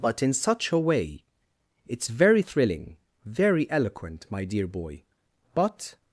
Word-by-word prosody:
But 115 +3 -1
in 135 0 +3
such 225 - 0
a 165 - +3
way! 155 - -1 0.6
It's 120 0 -4
very 190 - +6
thrilling, 115 - -1 0.3
very 160 - +2
eloquent, 100 - -4
my 100 -2 -6
dear 100 0 -3
boy, 85 -5 -11 0.5
but - - -2
120 Hz, 135 wpm, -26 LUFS, -, 0.6 s, very